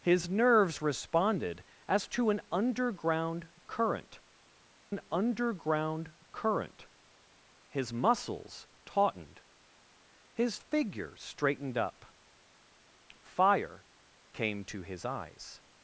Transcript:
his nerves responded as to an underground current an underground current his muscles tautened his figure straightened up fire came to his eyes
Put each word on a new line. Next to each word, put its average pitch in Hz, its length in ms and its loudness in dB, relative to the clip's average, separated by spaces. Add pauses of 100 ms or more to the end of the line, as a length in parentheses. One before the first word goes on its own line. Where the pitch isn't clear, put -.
his 175 260 4
nerves 208 540 4
responded 151 800 0 (240)
as 202 200 2
to 233 240 0
an 208 100 0 (100)
underground 170 1000 0 (180)
current 185 520 -2 (720)
an 196 100 -4 (100)
underground 160 1040 -2 (180)
current 185 540 -2 (840)
his 120 240 -2
muscles 123 760 -2 (180)
tautened 120 560 0 (920)
his 233 280 -2
figure 135 560 -2
straightened 139 600 -4
up - 360 -4 (1080)
fire 117 640 2 (480)
came 107 320 -2
to 95 180 -8
his 90 200 -10
eyes 120 580 -10 (220)